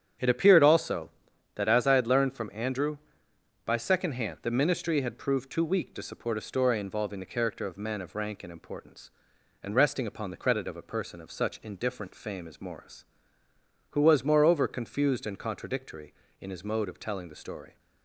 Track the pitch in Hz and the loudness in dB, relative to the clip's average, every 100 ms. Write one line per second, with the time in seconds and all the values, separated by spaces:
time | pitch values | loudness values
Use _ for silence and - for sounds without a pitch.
0 | _ _ 123 123 196 175 143 160 - 92 | _ _ 0 4 8 10 10 6 2 -4
1 | 80 _ _ _ _ - 101 120 135 131 | -6 _ _ _ _ -4 2 4 4 2
2 | 117 131 135 - 110 104 123 131 147 147 | 4 2 2 -4 -8 -4 -4 -2 -2 -4
3 | _ _ _ _ _ _ - 120 - 180 | _ _ _ _ _ _ -4 -2 0 -2
4 | 170 127 104 80 120 120 156 175 - 156 | 0 -4 -6 -4 -2 0 2 0 0 0
5 | 127 117 - 135 - - 160 185 123 - | -2 -6 -2 -2 -2 -4 0 -2 -2 -10
6 | - - 117 107 - 131 127 110 98 107 | -10 -6 -4 -4 -2 0 2 2 -2 -4
7 | 104 98 95 123 117 - 101 90 107 107 | -4 -6 -6 -2 -2 -2 -8 -4 -6 -4
8 | 87 107 104 107 90 85 - 95 - - | -6 -6 -6 -6 -12 -14 -10 -12 -10 -20
9 | - _ _ _ _ _ 101 110 143 - | -20 _ _ _ _ _ -2 2 2 0
10 | 113 - 101 92 127 110 92 85 - 113 | -6 -6 -8 -2 0 0 -2 -8 -6 -8
11 | 104 87 82 - 117 - 110 98 123 - | -6 -12 -14 -4 -4 -4 -12 -4 -6 -6
12 | 95 - 107 98 85 78 95 80 - - | -14 -10 -8 -8 -10 -10 -10 -10 -14 -20
13 | _ _ _ _ _ _ _ _ _ 147 | _ _ _ _ _ _ _ _ _ 4
14 | 151 151 131 151 151 160 131 - 113 - | 6 6 4 4 4 4 0 -2 -6 0
15 | 143 127 107 98 113 101 98 131 - 78 | 0 0 -4 -6 -6 -6 -6 -8 -8 -14
16 | 76 _ _ _ 98 90 101 110 98 87 | -14 _ _ _ -10 -8 -4 -2 -2 -6
17 | - 98 87 76 - 82 71 _ _ _ | -8 -6 -8 -12 -10 -10 -12 _ _ _